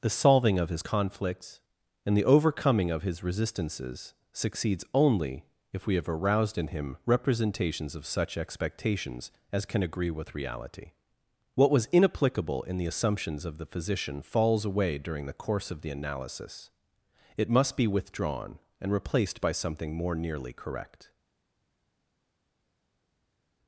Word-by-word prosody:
The 115 - +1
solving 125 -4 +6
of 85 -2 0
his 80 -1 -3
conflicts 95 -2 -3 0.4
and 105 0 +3
the 100 - +4
overcoming 140 - +5
of 80 0 -2
his 90 -3 -3
resistances 90 - -4 0.2
succeeds 100 -6 -2
only 100 - +3 0.3
if 95 +2 -8
we 100 - +2
have 85 -4 -1
aroused 100 +6 +1
in 80 -4 -2
him 70 -3 -6
representations 110 - +1
of - - -12
such - - -2
expectations 70 - -4 0.2
as 100 0 -1
can 100 0 0
agree 90 0 -2
with 80 -2 -7
reality. - - -8 0.6
What 140 +2 +7
was 130 -4 +4
inapplicable 170 - +4
in 90 0 -5
the 90 -1 -2
assumptions 85 -5 -1
of 85 -4 -7
the 80 -2 -9
physician 80 -4 -4
falls 110 -1 +2
away 95 -7 0
during 75 -1 -6
the 70 - -7
course 105 -3 -3
of 80 -4 -8
the 80 - -6
analysis; 70 -2 -8 0.6
it - - 0
must 130 +3 +4
be 125 - +3
withdrawn 100 -3 -3 0.2
and 100 +1 -3
replaced 100 - 0
by - - +2
something 80 0 -4
more 85 +1 -2
nearly 75 -7 -5
correct. - - -10
95 Hz, 140 wpm, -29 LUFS, 80-110 Hz, 0.6 s, What